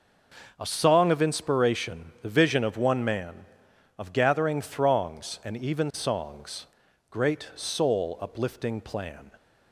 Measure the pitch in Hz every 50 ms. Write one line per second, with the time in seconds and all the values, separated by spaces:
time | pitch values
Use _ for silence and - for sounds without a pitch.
0 | _ _ _ _ _ _ - - - - _ - 107 - - - - 160 156 170
1 | 180 175 160 143 156 156 151 - - - 139 131 123 120 117 - - - 82 82
2 | 82 82 - - - 110 104 147 165 147 127 135 117 110 - 110 120 127 131 127
3 | 117 117 107 98 87 85 85 90 - - - _ _ _ _ _ _ _ _ -
4 | 101 92 92 131 123 135 143 151 156 156 151 147 135 - - - 139 139 135 113
5 | 92 82 80 - 110 - - - - 107 107 120 127 139 156 143 160 147 - -
6 | - 135 113 90 78 71 71 71 73 - - - - _ _ _ _ _ _ _
7 | _ _ - 110 123 147 151 147 - - - - - - - - 160 135 113 98
8 | 87 82 85 - 101 - - 110 123 123 - - - 117 113 107 - - - 107
9 | 95 85 71 - 71 69 - _ _ _ _ _ _ _